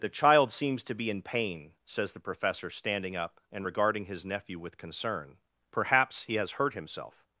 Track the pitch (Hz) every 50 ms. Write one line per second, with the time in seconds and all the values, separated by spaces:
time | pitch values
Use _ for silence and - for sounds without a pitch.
0 | - 101 - - 151 147 151 151 139 117 - - 143 139 131 120 - - 117 104
1 | 117 110 104 98 90 - - 120 113 101 87 80 73 78 82 _ _ - - -
2 | 104 98 - 85 _ 101 90 _ - 98 87 - - 85 - - - 110 104 101
3 | 92 92 92 87 85 85 _ _ _ _ - 101 95 92 87 107 104 107 107 107
4 | 98 90 98 85 85 95 98 101 - - 90 82 85 85 - - - 82 78 -
5 | - 113 104 85 73 71 - _ _ _ _ _ _ _ - 113 104 - 135 131
6 | 131 - - - - - 113 107 101 90 - - 139 143 - 104 78 76 - 78
7 | 58 50 _ _ _ _ _ _